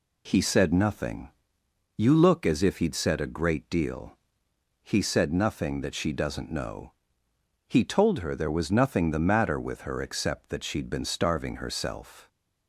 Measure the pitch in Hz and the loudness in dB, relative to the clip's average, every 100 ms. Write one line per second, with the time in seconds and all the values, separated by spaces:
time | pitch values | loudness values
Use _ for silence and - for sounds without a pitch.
0 | _ _ - 101 - 117 90 87 104 - | _ _ 2 2 4 4 4 4 2 -2
1 | 60 57 65 _ _ _ _ _ _ - | -8 -8 -14 _ _ _ _ _ _ 0
2 | 110 160 175 170 90 78 95 - 85 - | 4 6 6 4 0 2 2 2 -2 0
3 | - 73 69 62 85 76 _ 87 69 64 | -2 0 -4 -2 0 0 _ -2 0 -4
4 | 58 _ _ _ _ _ _ _ - 107 | -12 _ _ _ _ _ _ _ -2 0
5 | - - 80 87 107 - 80 69 67 - | 2 0 2 2 0 -2 -6 -4 -6 -6
6 | 80 69 76 69 - 78 58 50 52 _ | -6 -2 -4 -6 -8 -6 -6 -10 -16 _
7 | _ _ _ _ _ _ _ - - - | _ _ _ _ _ _ _ 0 2 2
8 | 220 151 80 67 76 80 82 107 135 107 | 2 2 -4 -4 -2 0 2 2 2 2
9 | 82 76 87 107 98 71 62 60 73 64 | 0 2 2 2 2 -2 -4 -8 -8 -8
10 | 67 - - 69 _ 69 - 80 64 69 | -6 -4 -4 -6 _ -8 -6 -6 -6 -6
11 | 64 - 87 80 67 58 62 - 65 53 | -6 -2 0 0 -4 -8 -8 -6 -6 -8
12 | - - _ _ _ _ | -16 -20 _ _ _ _